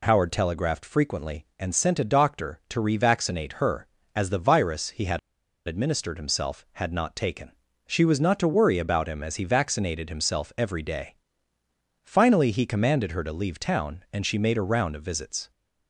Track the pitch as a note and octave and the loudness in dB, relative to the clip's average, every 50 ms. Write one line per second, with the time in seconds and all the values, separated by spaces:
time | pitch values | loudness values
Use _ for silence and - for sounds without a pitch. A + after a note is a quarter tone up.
0 | - A#2 A2+ G2+ F2+ E2+ - - F#2+ F2 F2 D#2 F2 E2 D#2+ - - - - D3+ | 4 4 4 4 4 2 0 0 0 0 0 -2 -2 -2 -2 -2 -6 -2 0 0
1 | D3 C#3+ A#2+ E2 D2 D#2 D2+ D#2 - _ _ - F#2+ F#2 F2 - - F3+ F3 E3 | 0 0 -2 -6 -6 -8 -8 -10 -12 _ _ -8 -6 -4 -2 0 0 0 0 0
2 | B2 G#2 C#3 C#3 D3 C#3+ - - - C#2+ D#2 _ _ _ - A#2+ G#2+ G#2+ A2 G#2+ | 0 2 4 4 4 4 0 -6 -8 -8 -10 _ _ _ -4 -2 0 0 2 4
3 | A#2+ A#2 A#2 - - - F2+ E2 D2+ C#2+ - - - A#2 D2+ A1+ - _ _ _ | 4 4 4 2 0 -4 -4 -4 -6 -8 -4 -2 0 0 0 -2 -8 _ _ _
4 | _ _ _ G#2+ G2+ F#2 G2+ F2+ E2 B2+ D#3 D#3+ A2 E2+ D#2 D2+ - - - - | _ _ _ -2 -2 0 -2 0 2 4 4 4 4 0 -2 -4 -6 -10 -6 -6
5 | G#2+ F2 F2 E2 _ _ _ _ _ _ _ _ _ F2 D#2+ F#2 B2 D#3+ C#3+ - | -2 -2 -2 -4 _ _ _ _ _ _ _ _ _ -6 -4 -2 -2 0 -2 -2
6 | - F2 D#2 - D2+ C#2+ - - D2+ C2+ C#2 - _ _ _ - F#2 E2+ E2+ F2 | -4 -6 -8 -8 -6 -6 -4 -4 -4 -4 -6 -8 _ _ _ -6 -6 -2 -2 -4
7 | D#2+ D2+ _ - A2 F#2 E2 - C#2 C#2 _ _ _ _ _ _ _ - - - | -4 -4 _ -4 -4 -4 -4 -6 -16 -18 _ _ _ _ _ _ _ -6 2 2
8 | E3 E3 D#3 C3 D#3 F3 G3+ - F3+ D#3+ D#3 G#3 A3+ F3 G2 F2 E2 D#2+ F2 D#2+ | 4 4 4 4 2 2 2 2 0 2 4 4 4 4 2 2 0 0 0 0
9 | D#2+ E2 D#2 D2 D2 D#2+ - - G2 F2 B2 C3 C#3+ - - - G2+ F2 E2 D#2+ | 0 -2 -4 -6 -6 -6 -6 -6 -2 0 2 0 2 0 -2 -2 -2 -2 -2 -4
10 | D#2+ D#2+ D#2+ D2+ - - - D2+ D2 - - - A#2+ - F2+ E2 D2+ E2 D#2+ C#2+ | -6 -8 -6 -4 -4 -2 -2 -2 -4 -6 -4 -4 -4 -2 -4 -6 -4 -4 -6 -6
11 | - - _ _ _ _ _ _ _ _ _ _ _ _ _ _ _ _ _ _ | -8 -12 _ _ _ _ _ _ _ _ _ _ _ _ _ _ _ _ _ _
12 | _ - - F#3 A3 B3+ A#3 F3 C#3+ A#2+ G2 A#2+ A#2+ - A#2+ G2+ A2 C3 D3+ C#3 | _ 0 4 4 6 6 6 6 4 4 4 2 0 0 2 2 2 4 2 2
13 | G#2+ E2+ D#2+ F2+ D#2+ D2+ D#2 E2 G#2 F#2+ D#2+ - - - F#3 A#2 D#2 D2 D2+ F2 | 0 -2 -4 -4 -4 -4 -4 -4 -4 -4 -4 -4 -4 -2 -2 -2 -2 -4 -8 -12
14 | - _ - G#2 F#2+ - - G#2 G#2 A2+ A#2 A2+ G2 F#2 A2+ A#2+ G#2 D#2+ D2+ D2 | -14 _ -6 -4 -4 -2 0 0 2 2 2 0 0 2 2 0 0 -2 -4 -6
15 | D2+ F#2 E2 D2+ C#2 - - - - _ _ _ _ _ _ _ _ | -6 -6 -6 -6 -6 -8 -10 -10 -10 _ _ _ _ _ _ _ _